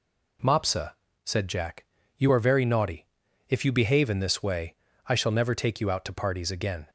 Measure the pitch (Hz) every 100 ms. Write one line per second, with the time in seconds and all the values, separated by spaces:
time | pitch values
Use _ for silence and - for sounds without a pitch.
0 | _ _ _ _ 127 151 - 87 76 -
1 | _ _ - 110 92 92 82 - _ _
2 | _ _ 139 127 117 135 123 117 101 80
3 | _ _ _ _ _ 131 139 123 107 143
4 | 135 98 95 - 104 90 82 _ _ _
5 | - 123 113 110 120 117 120 - 101 95
6 | - 95 101 92 87 92 101 87 80